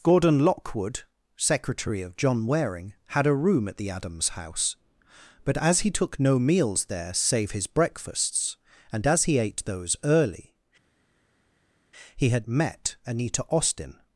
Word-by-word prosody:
Gordon 170 -3 +6
Lockwood, 185 +2 -1 0.3
secretary 105 -5 0
of 90 0 -12
John 120 -5 +1
Waring, 105 - -2
had 140 0 +2
a 145 - +5
room 150 - +2
at 95 - -11
the 100 -2 -6
Adams 90 -4 -2
house. - - -2 0.7
But 140 +1 0
as 170 +4 +4
he 210 - 0
took 185 -3 -2
no 135 -1 +4
meals 125 - +2
there 90 -1 -8
save 105 +2 +2
his 100 -3 -3
breakfasts, - - 0 0.3
and 110 -2 -5
as 160 +3 +5
he 160 -6 +3
ate 110 -5 -2
those 90 -4 -2
early, 150 +1 +1 1.6
he 135 - +2
had 120 -2 0
met 140 +8 -1
Anita 120 -2 -3
Austin. - - 0
125 Hz, 145 wpm, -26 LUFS, 100-155 Hz, 1.6 s, Gordon